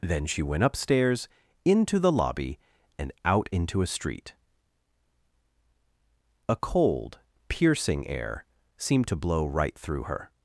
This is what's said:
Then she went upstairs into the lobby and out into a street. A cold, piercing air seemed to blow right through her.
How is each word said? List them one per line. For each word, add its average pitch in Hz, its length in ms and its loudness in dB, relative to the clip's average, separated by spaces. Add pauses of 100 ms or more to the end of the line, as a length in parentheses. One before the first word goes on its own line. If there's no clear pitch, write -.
Then 82 240 -2
she 78 160 -4
went 73 220 0
upstairs 127 640 0 (360)
into 202 360 4
the 180 120 4
lobby 69 480 -2 (380)
and 71 140 -6 (120)
out 98 280 2
into 92 300 0
a 90 60 2
street. - 480 -8 (2250)
A 113 80 2
cold, 80 640 0 (300)
piercing 143 580 2
air 58 380 -6 (320)
seemed 131 320 0
to 92 80 -2
blow 80 300 0
right 73 320 0
through 71 260 -6
her. - 260 -8 (160)